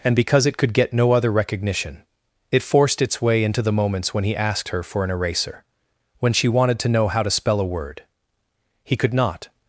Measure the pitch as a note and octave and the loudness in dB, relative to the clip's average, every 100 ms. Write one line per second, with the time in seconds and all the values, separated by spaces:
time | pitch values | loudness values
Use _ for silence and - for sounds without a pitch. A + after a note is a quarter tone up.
0 | B2+ A#2 A#2 C#3+ C3 - B2 A2 A#2+ A#2+ | 2 2 4 4 2 0 0 2 2 2
1 | A#2+ B2 A#2 G#2 G#2 G2+ G2+ F#2 D#2 C#2 | 4 4 2 0 0 -4 -2 -4 -6 -12
2 | _ _ _ _ _ B2+ - C#3+ C#3+ - | _ _ _ _ _ -2 2 2 4 0
3 | - - A#2 A2+ G#2+ G#2+ G#2+ G#2 G#2 F#2+ | -4 0 0 2 2 0 0 0 0 -2
4 | - G#2 G2 G#2 G#2+ G2+ - F2+ E2 G#2 | -2 -2 -2 -2 -2 -4 -6 -6 -4 -4
5 | F#2+ F2+ F2+ E2+ - - _ _ _ _ | -2 -2 -2 -4 -8 -10 _ _ _ _
6 | _ _ B2 A2+ B2 A#2+ B2+ A#2 A#2+ A2+ | _ _ 0 0 0 2 0 0 0 0
7 | G#2+ A2+ G2+ - - G#2 F#2+ F2 C#2+ C#2 | 0 0 -2 -2 -2 -2 -2 -4 -8 -14
8 | _ _ _ _ _ _ _ _ - B2+ | _ _ _ _ _ _ _ _ -4 0
9 | B2 B2+ A#2 E2 - _ | 0 2 0 -4 -16 _